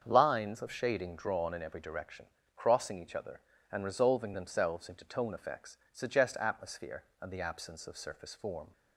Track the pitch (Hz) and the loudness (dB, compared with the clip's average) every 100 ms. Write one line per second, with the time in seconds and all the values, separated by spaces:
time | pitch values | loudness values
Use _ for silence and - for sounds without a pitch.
0 | 110 117 151 120 104 110 - - 123 104 | 8 8 8 4 -2 -4 -8 -2 0 0
1 | 90 85 104 92 85 85 80 85 78 78 | -2 -4 -2 0 0 -2 -6 -8 -6 -8
2 | 76 - - _ _ - 117 123 - 95 | -8 -16 -18 _ _ -2 4 4 4 -8
3 | 85 - - 71 _ _ _ 104 98 92 | -6 -8 -8 -14 _ _ _ -4 -4 4
4 | 123 127 110 98 87 - 87 85 - 90 | 6 6 0 -6 -4 0 0 0 -10 -16
5 | - - 117 87 - 65 - - _ - | -8 -4 -4 -4 -8 -10 -12 -20 _ -8
6 | 123 139 127 - 110 - - - - 71 | 2 4 4 2 -2 -2 -10 -10 -10 -10
7 | _ _ 92 92 85 80 - 82 - - | _ _ -8 -4 -4 -4 -10 -10 -12 -10
8 | 76 71 - - 107 82 73 _ _ | -10 -10 -14 -8 -6 -6 -10 _ _